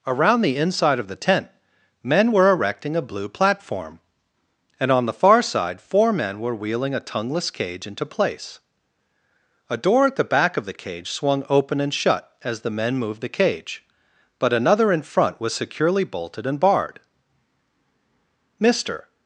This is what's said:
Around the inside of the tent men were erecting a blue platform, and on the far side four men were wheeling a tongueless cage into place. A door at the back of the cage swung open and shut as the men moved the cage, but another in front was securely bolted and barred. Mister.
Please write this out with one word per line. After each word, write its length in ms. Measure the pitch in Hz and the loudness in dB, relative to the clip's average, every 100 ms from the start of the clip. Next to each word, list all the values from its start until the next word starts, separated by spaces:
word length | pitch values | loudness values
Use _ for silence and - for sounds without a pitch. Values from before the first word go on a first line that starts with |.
| - | -4
Around 340 | 127 175 240 | 0 2 2
the 160 | 190 131 | 0 0
inside 400 | 165 175 156 127 | -2 0 0 0
of 100 | 95 | -4
the 80 | |
tent 340 | 95 - 185 - _ _ _ _ _ | -4 0 0 -2 _ _ _ _ _
men 320 | 120 165 226 | 0 2 4
were 200 | 208 190 | 4 4
erecting 440 | 175 101 - 147 | 4 0 -2 -4
a 80 | 165 | -4
blue 240 | 131 98 104 | -4 -8 -8
platform, 720 | - 196 196 - 98 80 80 _ _ _ _ _ _ _ _ | 0 0 0 -6 -8 -8 -16 _ _ _ _ _ _ _ _
and 140 | 131 | 2
on 140 | 127 120 | 2 2
the 60 | |
far 300 | - 190 226 | 2 6 6
side 380 | 233 113 87 92 | 4 -4 -4 -6
four 320 | _ 190 226 | _ 2 2
men 260 | 190 101 101 | 0 -4 -4
were 160 | 117 | -6
wheeling 400 | 113 107 117 135 | -4 -4 -4 -2
a 60 | 131 | -4
tongueless 520 | - 110 117 160 - | -4 -6 -2 -4 -6
cage 320 | - 92 90 | -6 -8 -6
into 220 | 104 104 143 | -12 -10 -10
place. 540 | - 190 76 - - _ _ _ _ _ _ _ _ _ _ _ | -2 -2 -2 -16 -20 _ _ _ _ _ _ _ _ _ _ _
A 80 | 117 | -2
door 300 | 175 247 269 | 2 4 2
at 80 | |
the 100 | 269 | 0
back 320 | - 127 170 151 | 0 2 2 -2
of 100 | 98 | -6
the 120 | 92 | -10
cage 320 | 101 85 - | -10 -10 -10
swung 340 | - 143 139 - | -4 0 -2 2
open 320 | 139 139 143 | 2 2 -2
and 120 | 143 | -2
shut 380 | - 190 101 - _ | 0 0 0 -4 _
as 160 | 131 113 | -8 -6
the 100 | 117 | -6
men 260 | 110 113 131 | -2 -2 -2
moved 240 | 110 107 | -4 -6
the 80 | 123 | -10
cage, 560 | - 185 85 - - _ _ _ _ _ _ | 0 0 0 -10 -16 _ _ _ _ _ _
but 140 | 123 | 0
another 400 | 117 131 208 220 | 2 4 4 2
in 100 | 165 | 0
front 380 | 139 - 117 - | 0 0 0 0
was 120 | 113 | -6
securely 520 | - 110 - 160 196 | -6 -8 -2 0 0
bolted 420 | 175 87 85 - 120 | -4 -6 -8 -8 -6
and 140 | 143 | 2
barred. 400 | 190 165 80 - _ _ _ _ _ _ _ _ _ _ _ _ _ _ _ _ | 2 2 -2 -10 _ _ _ _ _ _ _ _ _ _ _ _ _ _ _ _
Mister. 500 | 220 240 - 78 - _ | 0 2 -4 -8 -10 _